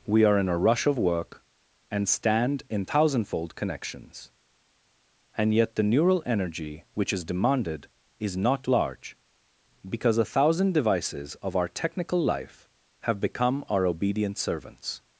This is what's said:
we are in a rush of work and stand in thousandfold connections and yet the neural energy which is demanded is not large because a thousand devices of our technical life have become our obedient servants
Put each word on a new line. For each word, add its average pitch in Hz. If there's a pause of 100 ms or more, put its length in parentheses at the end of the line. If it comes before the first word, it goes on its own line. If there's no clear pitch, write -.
we 110
are 104
in 95
a 87
rush 107
of 139
work 87 (480)
and 101
stand 120
in 101
thousandfold 120
connections - (1040)
and 110
yet 110
the 110
neural 160
energy 85
which 107
is 87
demanded 92 (320)
is 98
not 127
large 85 (720)
because 113
a 110
thousand 165
devices 92
of 92
our 87
technical 175
life 71 (340)
have 104
become 127
our 95
obedient 101
servants - (180)